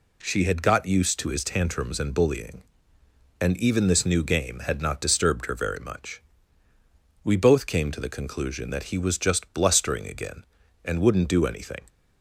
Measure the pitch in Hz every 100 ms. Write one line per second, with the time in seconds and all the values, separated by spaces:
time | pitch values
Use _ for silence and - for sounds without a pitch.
0 | _ _ - 104 92 85 104 107 92 95
1 | 90 - - 73 - 98 85 - 62 -
2 | 71 67 82 60 - - _ _ _ _
3 | _ _ _ _ 90 90 120 113 98 85
4 | 90 87 78 85 64 62 - 73 76 69
5 | 87 - 85 64 - 65 52 50 - -
6 | - - _ _ _ _ _ _ _ _
7 | _ _ 107 104 123 139 - 87 73 -
8 | 64 - 71 - 67 65 62 69 - 95
9 | 92 87 95 90 - - 95 - - 62
10 | 50 - 50 50 - _ _ _ - 82
11 | 104 98 85 87 71 - - - - _
12 | _ _